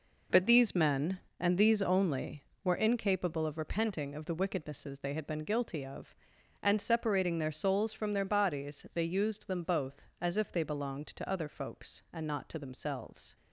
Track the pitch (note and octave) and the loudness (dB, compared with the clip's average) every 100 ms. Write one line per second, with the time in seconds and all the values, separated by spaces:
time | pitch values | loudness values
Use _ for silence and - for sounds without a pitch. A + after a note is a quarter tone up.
0 | _ _ _ F#3 G3 A#3+ A#3 F#3 D#3 C3+ | _ _ _ 4 8 6 6 4 4 4
1 | D#3 F#3+ - _ F3 F3+ G#3+ G#3+ G3 F#3 | 0 -4 -10 _ 0 4 4 4 4 4
2 | F#3+ C3 C3+ D3 _ _ F#3 F3 G#3+ A#3+ | 2 0 -4 -10 _ _ -2 2 2 2
3 | G#3 F#3 E3+ D#3 D#3 D#3 D#3 G3+ A3+ E3 | 0 0 0 -2 -2 -4 -4 0 0 -2
4 | C#3+ C#3+ D#3 D#3+ F#3+ F3+ - D3 C#3+ C#3 | -6 -6 -6 -2 -2 -2 -6 -8 -8 -6
5 | C#3 D3 D3+ D#3 D#3 A3 A3+ D#3 C3+ C#3 | -4 -4 -4 -6 -2 -2 -2 -6 -6 -10
6 | D3+ - _ _ _ _ G3+ G#3 - A#3 | -12 -20 _ _ _ _ 0 0 2 2
7 | A3+ G3 F3+ E3+ D#3 - G3 G3 G#3+ - | 2 0 2 0 -2 0 0 2 0 -2
8 | G#3+ G3+ G3 G#3 G3+ C#3+ C#3+ D3 - E3+ | -2 -2 0 2 2 -2 -6 -8 -6 -2
9 | E3 F#3 G#3+ G#3 - F3+ E3+ E3 C3+ - | 0 0 0 -2 -4 -4 2 0 0 -8
10 | - _ F3 F#3 G#3+ F3 D3+ D3 C#3 C3+ | -20 _ -2 0 0 -2 -2 -2 -2 -4
11 | D3 - - F#3 D3+ - C3+ - - - | -8 -6 -4 -2 -4 -4 -8 -6 -10 -10
12 | _ E3+ D#3 D3 - D3+ C3+ B2+ D3+ C3+ | _ -6 -4 -4 -6 -8 -8 -6 -4 -4
13 | G2+ - - - _ | -8 -12 -14 -14 _